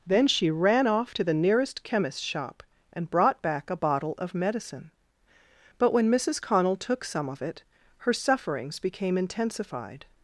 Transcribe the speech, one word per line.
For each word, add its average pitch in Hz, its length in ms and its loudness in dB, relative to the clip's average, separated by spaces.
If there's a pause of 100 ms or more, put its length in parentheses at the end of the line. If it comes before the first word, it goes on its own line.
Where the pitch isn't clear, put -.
Then 208 220 4
she 180 220 2
ran 202 380 4
off 220 280 0
to - 100 -4
the 165 100 2
nearest 202 500 0
chemist's 180 380 -2
shop - 420 -8 (300)
and 170 180 -6
brought 202 300 2
back 147 280 -4
a 180 80 -4
bottle 151 420 0
of 175 160 -6
medicine, 180 580 -4 (880)
but 247 120 6
when 226 180 4
Missus 254 300 0
Connell 185 400 2
took 247 280 -4
some 147 240 -6
of 139 120 -10
it 151 220 -8 (360)
her 240 140 0
sufferings 156 680 -2
became 185 360 -2
intensified. 185 920 -6 (160)